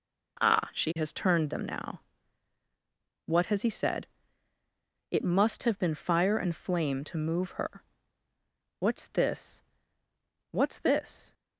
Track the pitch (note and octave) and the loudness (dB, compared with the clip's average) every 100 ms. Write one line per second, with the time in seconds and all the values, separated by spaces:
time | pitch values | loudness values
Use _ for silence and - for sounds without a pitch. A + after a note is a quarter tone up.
0 | _ _ _ - A2 - - - D3+ D#3+ | _ _ _ 0 2 2 0 -4 -4 -2
1 | D#3 - F#3+ E3+ D3+ - - - - F3+ | -4 0 2 2 2 -2 -4 -6 -6 -10
2 | _ _ _ _ _ _ _ _ _ _ | _ _ _ _ _ _ _ _ _ _
3 | _ _ - E3 F3+ G3+ A#3 - - - | _ _ 0 2 2 0 0 0 -2 -2
4 | - _ _ _ _ _ _ _ _ _ | -8 _ _ _ _ _ _ _ _ _
5 | _ D#3 F3+ F3+ A3 - A#3+ G#3 E3+ D#3 | _ -2 2 4 2 2 -2 0 -2 -2
6 | - E3+ F#3+ G#3+ F3 E3 - F3 D3+ C3+ | 0 2 2 2 -2 -4 -2 0 0 -2
7 | D#3 D#3 D#3 E3+ F#3 - - - _ _ | -4 -4 -2 -2 -2 -4 -6 -8 _ _
8 | _ _ _ _ _ _ _ _ G3 B3 | _ _ _ _ _ _ _ _ -2 -2
9 | - - C#3 - - - _ _ _ _ | -4 0 0 -2 -12 -20 _ _ _ _
10 | _ _ _ _ _ F3 D4 - A3+ C#4+ | _ _ _ _ _ -2 -2 0 0 0
11 | - - - _ _ | -2 -20 -20 _ _